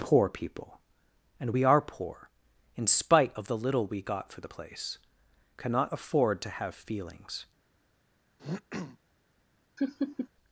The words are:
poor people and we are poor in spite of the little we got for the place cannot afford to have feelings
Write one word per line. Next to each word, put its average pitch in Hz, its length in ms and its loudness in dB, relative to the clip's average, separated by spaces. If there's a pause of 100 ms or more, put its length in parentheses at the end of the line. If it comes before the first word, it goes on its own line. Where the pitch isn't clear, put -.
poor 113 280 6
people - 520 -10 (580)
and 123 120 -2
we 127 160 2
are 143 160 8
poor - 500 -10 (460)
in 117 100 -2
spite - 480 4
of 101 140 -10
the 117 100 -2
little 117 300 0
we 98 160 -6
got 98 280 -6
for - 100 -14
the - 80 -12
place - 520 -12 (580)
cannot 123 360 0
afford 127 500 2
to 110 80 -6
have 98 240 -6
feelings - 720 -10 (3000)